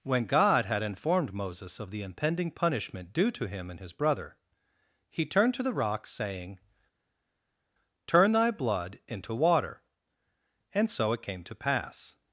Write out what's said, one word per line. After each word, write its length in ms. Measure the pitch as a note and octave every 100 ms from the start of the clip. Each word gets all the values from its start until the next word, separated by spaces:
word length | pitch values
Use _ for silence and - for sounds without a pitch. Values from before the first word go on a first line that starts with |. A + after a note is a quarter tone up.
When 220 | C3+ B2+
God 400 | G#2+ C#3+ G3+ C#3+
had 160 | G2+ G#2+
informed 500 | G#2+ F#2+ D3+ F3+ C#3
Moses 480 | G2+ G2 F2 F#2 -
of 120 | F#2+
the 100 | G#2
impending 480 | G2 F#2 D3+ E3 F3
punishment 640 | - E3+ B2 - F#2+ F2
due 160 | D3 A3+
to 160 | - G2
him 220 | F#2+ F2+
and 100 | F2
his 140 | F#2
brother, 440 | - D3+ A#2 D2+ _ _ _ _ _ _ _ _
He 160 | -
turned 280 | D#3 F#3+ A#3+
to 80 | B3
the 100 | B3+
rock, 340 | F3 A2 G#2+ -
saying: 520 | - G#2 F#2+ F2+ F#2+ _ _ _ _ _ _ _ _ _ _ _ _ _ _ -
"Turn 240 | E3+ G3+
thy 220 | A3 A#3
blood 480 | G3 B2 G2 F2 - -
into 260 | G#2 -
water," 480 | A#2 E3 E3 F2+ - _ _ _ _ _ _ _ _ _
and 160 | G3+ A3
so 240 | - A2
it 100 | A#2
came 200 | - F#2
to 140 | E2+ -
pass. 580 | C#3 C3 - - - - _